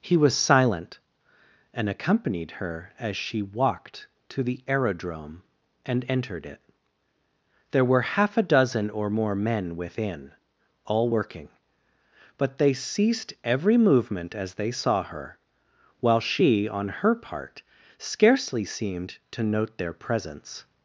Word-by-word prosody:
He 175 - +3
was 145 -6 +5
silent, 120 - +4 0.8
and 115 -3 -3
accompanied 100 - -1
her 85 +1 -9
as 110 -4 -5
she 105 +2 -3
walked 135 - -3 0.2
to 135 - -4
the 125 0 -4
aerodrome 90 - -3 0.4
and 125 -1 -2
entered 125 - -3
it. - - -15 1.1
There 130 - +4
were 125 -1 +2
half 205 +1 +2
a - - +7
dozen 130 - +3
or 105 -1 -4
more 105 -1 -1
men 100 -5 -2
within, 85 -4 -7 0.5
all 115 +3 +1
working 105 -10 -3 0.9
but 135 -1 -2
they 140 -2 +5
ceased 210 - -1
every 165 - +4
movement 110 - +3
as 95 -2 -7
they 105 +2 -3
saw 120 - 0
her, - - -12 0.6
while 115 -1 +5
she, 105 -1 +3
on 100 -1 -5
her 215 - +2
part, 230 0 -12 0.4
scarcely 215 - +3
seemed 95 -2 -6 0.2
to 115 - -6
note 110 0 -1
their 85 -2 -5
presence. 95 - -6
110 Hz, 130 wpm, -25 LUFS, 100-135 Hz, 1.1 s, a